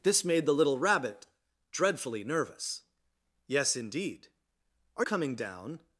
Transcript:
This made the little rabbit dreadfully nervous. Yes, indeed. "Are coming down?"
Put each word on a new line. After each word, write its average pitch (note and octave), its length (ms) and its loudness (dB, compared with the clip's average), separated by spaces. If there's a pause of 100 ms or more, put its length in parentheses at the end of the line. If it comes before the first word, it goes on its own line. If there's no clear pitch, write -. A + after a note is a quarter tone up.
This G3 220 4
made E3 220 4
the D3 60 4
little C#3+ 260 4
rabbit C#3+ 480 0 (440)
dreadfully C#3 520 -2
nervous. C#3+ 600 -6 (640)
Yes, C3+ 300 0
indeed. B2 540 -8 (680)
"Are A3+ 80 0
coming D#3+ 360 0
down?" G#2+ 440 -8 (200)